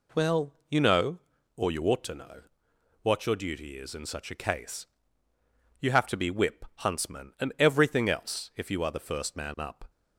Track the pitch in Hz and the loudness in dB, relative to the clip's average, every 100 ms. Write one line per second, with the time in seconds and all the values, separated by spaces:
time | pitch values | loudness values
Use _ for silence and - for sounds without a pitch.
0 | _ 160 160 165 147 _ _ 151 131 90 | _ 0 2 2 0 _ _ 4 6 6
1 | 117 175 _ _ _ - 92 80 87 123 | 4 -4 _ _ _ -2 -2 2 2 2
2 | - 73 65 - _ _ _ _ _ _ | 0 -10 -14 -18 _ _ _ _ _ _
3 | 110 104 - 104 92 73 76 67 67 - | 0 2 2 -2 -2 -6 -10 -14 -12 -10
4 | 76 82 - - 92 78 58 - - _ | -10 -10 -10 -6 -4 -4 -8 -14 -16 _
5 | _ _ _ _ _ _ _ _ 131 131 | _ _ _ _ _ _ _ _ 2 2
6 | - 98 90 101 92 - - - 104 82 | 2 -2 -2 2 0 0 -18 -4 -4 -2
7 | - 67 67 _ 139 - 151 139 151 131 | -6 -8 -16 _ -6 2 4 6 2 4
8 | 110 85 - - - - - 95 80 78 | 2 0 -4 -10 -8 -10 -6 -2 -2 -4
9 | - 76 67 - 73 73 71 - - _ | -6 -6 -4 -6 -8 -6 -10 -10 -18 _
10 | _ | _